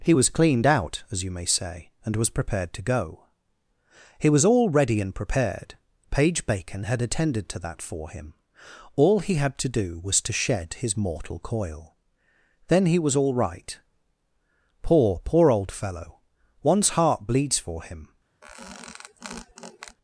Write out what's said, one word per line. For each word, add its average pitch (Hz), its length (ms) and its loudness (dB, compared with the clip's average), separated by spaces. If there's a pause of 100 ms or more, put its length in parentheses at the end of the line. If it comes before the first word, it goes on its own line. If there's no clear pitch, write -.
He 170 120 4
was 131 140 4
cleaned 139 360 2
out, 135 460 2
as 95 120 -6
you 95 60 -6
may 87 160 -10
say, 85 460 -4 (120)
and 107 120 -4
was 107 140 0
prepared 95 440 -4
to - 80 -12
go. 92 440 -4 (960)
He 151 100 4
was 147 160 6
all 240 240 6
ready 135 300 2
and 95 140 -4
prepared, - 640 -4 (340)
Page 156 360 2
Bacon 98 380 -4
had 113 180 -2
attended 120 480 -2
to - 100 -8
that 85 220 -10
for 80 280 -10
him. 78 240 -14 (600)
All 185 240 6
he 185 160 -2
had 143 240 0
to 143 100 -2
do 92 340 -2
was 95 180 0
to - 120 -6
shed 92 420 -2
his - 220 -4
mortal 85 420 -4
coil. 80 560 -8 (720)
Then 185 200 4
he 170 120 4
was 147 160 0
all 139 180 2
right. 101 460 -4 (1040)
Poor, 117 420 4
poor 160 280 4
old 101 200 -2
fellow. 87 480 -12 (440)
One's 190 260 4
heart 143 380 2
bleeds 131 340 0
for 82 240 -8
him. 78 320 -16 (1900)